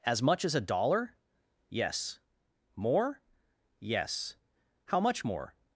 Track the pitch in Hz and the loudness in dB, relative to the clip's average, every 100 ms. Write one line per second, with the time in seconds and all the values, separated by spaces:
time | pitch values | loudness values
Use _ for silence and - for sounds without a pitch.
0 | - 117 131 175 180 143 95 92 117 208 | 0 2 2 2 2 0 0 2 2 2
1 | 240 _ _ _ _ _ _ 110 98 - | -2 _ _ _ _ _ _ -2 -2 -2
2 | - - _ _ _ _ _ - 110 160 | -6 -12 _ _ _ _ _ -4 2 2
3 | 262 277 _ _ _ _ _ _ 104 107 | 2 -4 _ _ _ _ _ _ -2 -2
4 | 71 - - - _ _ _ _ - 185 | -2 -6 -8 -14 _ _ _ _ -2 0
5 | 226 240 226 80 - _ _ | 0 0 -4 -4 -6 _ _